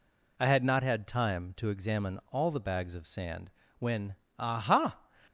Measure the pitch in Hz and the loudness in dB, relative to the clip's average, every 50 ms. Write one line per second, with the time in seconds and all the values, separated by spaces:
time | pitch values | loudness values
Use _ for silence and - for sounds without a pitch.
0 | _ _ _ _ _ _ _ _ 127 131 139 135 127 135 131 135 127 131 120 107 | _ _ _ _ _ _ _ _ 4 4 6 6 4 4 2 2 2 2 0 0
1 | 101 - - 123 120 107 95 87 90 92 92 - 120 107 101 95 90 110 107 104 | -2 -4 -2 0 2 2 0 0 -4 -8 -8 -4 -2 -2 -2 -2 -2 0 0 0
2 | 101 95 95 - _ _ - 131 156 170 151 135 98 98 92 92 92 87 87 87 | 0 -2 -4 -6 _ _ -2 0 0 0 0 -2 -2 -2 -2 -2 -2 -4 -8 -10
3 | 82 - - - 90 85 82 87 90 92 _ _ _ _ _ _ 123 120 117 107 | -10 -8 -6 -6 -4 -4 -6 -6 -10 -14 _ _ _ _ _ _ -2 -2 -2 -2
4 | 101 101 98 _ _ _ _ - 113 117 117 113 98 117 190 269 320 - - - | -4 -6 -8 _ _ _ _ -6 -4 -2 -2 -2 4 4 4 4 4 0 -4 -8
5 | _ _ _ _ - - | _ _ _ _ -20 -20